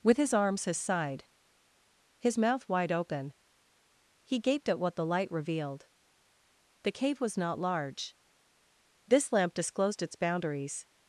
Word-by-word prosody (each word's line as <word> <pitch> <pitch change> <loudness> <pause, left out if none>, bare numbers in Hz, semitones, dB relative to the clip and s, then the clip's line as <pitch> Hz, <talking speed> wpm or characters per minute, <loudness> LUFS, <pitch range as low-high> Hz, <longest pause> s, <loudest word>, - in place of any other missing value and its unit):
With 235 +4 +8
his 290 -3 +3
arms 200 -2 +3
his 175 -3 0
side, 165 -8 -1 0.9
his 240 -1 +1
mouth 240 +3 +3
wide 180 -2 +1
open, 150 -5 -2 0.9
he 260 -3 -1
gaped 260 +2 +1
at 190 - +2
what 180 -1 -1
the 165 - -1
light 180 +3 0
revealed. 155 -3 -4 0.9
The 205 - +1
cave 270 +6 -1
was 230 -5 -1
not 170 -3 -1
large; 170 -7 -3 0.9
this 260 +2 +6
lamp 180 -6 +4
disclosed 195 +3 0
its 170 - -5
boundaries. 165 -5 -2
180 Hz, 140 wpm, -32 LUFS, 165-225 Hz, 0.9 s, With